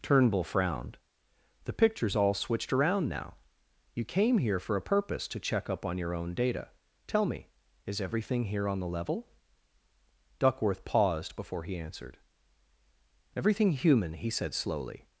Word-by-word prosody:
Turnbull 125 -10 +5
frowned. 85 -6 -2 0.7
"The - - -4
picture's 220 - +3
all 100 -1 +4
switched 115 +5 -2
around 160 +6 +3
now. - - -6 0.6
You 120 - -2
came 210 - +3
here 105 - +1
for 100 - -2
a 100 - 0
purpose 200 0 0
to - - -6
check - - -2
up - - -3
on 85 - -2
your 85 -1 -3
own 85 0 -4
data. 120 +5 -1 0.4
Tell - - +2
me, - - -5 0.4
is 100 +1 -3
everything 115 +5 -1
here 100 0 -2
on 100 -1 -1
the 90 - -4
level?" 85 - -4 1.1
Duckworth 115 - +2
paused 85 -6 +2
before 85 - -6
he 90 +2 -5
answered. 80 -2 -10 1.2
"Everything 210 -2 +3
human," 130 - +4
he 115 +7 -4
said - - -2
slowly. - - -4
105 Hz, 155 wpm, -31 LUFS, 90-135 Hz, 1.2 s, Turnbull